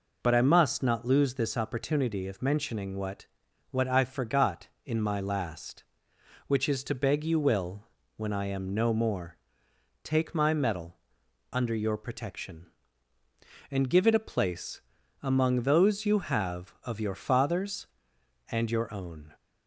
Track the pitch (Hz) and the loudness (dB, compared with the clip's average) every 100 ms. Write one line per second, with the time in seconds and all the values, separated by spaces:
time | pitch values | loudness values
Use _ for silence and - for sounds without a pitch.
0 | _ _ 123 120 127 175 143 - 127 117 | _ _ 2 4 6 4 4 0 0 0
1 | 120 139 139 127 113 131 110 120 - 151 | 2 2 2 0 -2 -2 -4 -6 -2 -2
2 | 127 101 92 95 131 151 - 110 98 98 | 0 -2 -6 -4 0 0 -2 -4 -4 -4
3 | 95 98 - _ _ _ _ 127 127 131 | -6 -6 -16 _ _ _ _ -4 2 2
4 | 127 - 113 139 117 87 - _ - 113 | 0 -4 -2 2 2 -2 -16 _ -4 -2
5 | 107 101 98 101 85 82 - - _ _ | 0 0 -2 -2 -4 -8 -16 -18 _ _
6 | _ _ _ - _ 139 - 135 - 131 | _ _ _ -20 _ 0 0 -2 -4 -2
7 | 135 151 156 160 143 104 90 101 - _ | 0 0 0 2 2 2 0 -8 -16 _
8 | _ - 107 101 101 98 95 101 117 113 | _ -6 -2 -2 -2 -4 -2 0 2 2
9 | 113 98 85 - _ _ _ _ _ _ | 0 -2 -8 -16 _ _ _ _ _ _
10 | - 156 160 160 151 156 131 92 85 - | -2 -2 0 0 2 2 0 0 -6 -16
11 | _ _ _ _ _ 127 120 113 107 107 | _ _ _ _ _ -2 0 0 0 -2
12 | - - 107 - - 82 87 _ _ _ | -4 -8 -8 -8 -12 -12 -16 _ _ _
13 | _ _ _ _ - - - 135 135 175 | _ _ _ _ -20 -20 -4 -2 4 4
14 | 208 220 - - 98 87 - - _ _ | 4 2 0 0 0 0 -10 -14 _ _
15 | _ _ 135 131 127 127 123 156 202 202 | _ _ 0 2 4 2 4 4 4 2
16 | 208 208 - 120 92 90 90 _ - 107 | 0 0 0 -2 0 -4 -10 _ -8 -4
17 | 104 92 - 127 143 175 202 - - _ | -4 -4 0 2 2 0 -4 -8 -14 _
18 | _ _ _ _ - 117 113 113 113 104 | _ _ _ _ -6 -2 0 -2 -2 -6
19 | 90 78 76 - _ _ | -8 -10 -16 -20 _ _